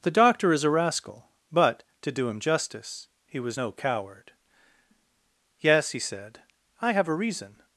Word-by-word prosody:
The 175 - 0
doctor 220 -4 +6
is 155 -2 +2
a 150 - +4
rascal; 165 +1 -1 0.2
but, - - +3 0.2
to - - -4
do 130 -2 -2
him 110 -2 -6
justice, 155 +7 -3 0.2
he - - -9
was 120 -1 -6
no 125 -5 -4
coward. 100 -7 -5 1.3
"Yes," 155 -1 +5
he 130 - -6
said, 105 -1 -8 0.4
"I 235 +1 +1
have 195 -5 +1
a 160 - 0
reason." 165 - -5
150 Hz, 160 wpm, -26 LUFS, 115-170 Hz, 1.3 s, doctor